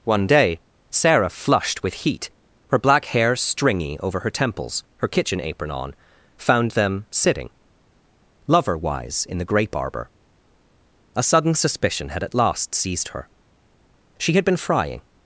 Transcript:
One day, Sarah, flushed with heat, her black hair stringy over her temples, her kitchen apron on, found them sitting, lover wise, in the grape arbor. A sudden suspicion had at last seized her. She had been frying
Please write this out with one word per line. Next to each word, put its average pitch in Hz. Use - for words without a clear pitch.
One 104
day, 101
Sarah, 131
flushed -
with -
heat, -
her 127
black 139
hair 117
stringy 90
over 90
her 110
temples, 95
her -
kitchen -
apron 76
on, 67
found 117
them 101
sitting, 73
lover 139
wise, 71
in 92
the 87
grape 104
arbor. 65
A 123
sudden 160
suspicion 98
had 78
at -
last 113
seized -
her. -
She -
had 185
been 185
frying 80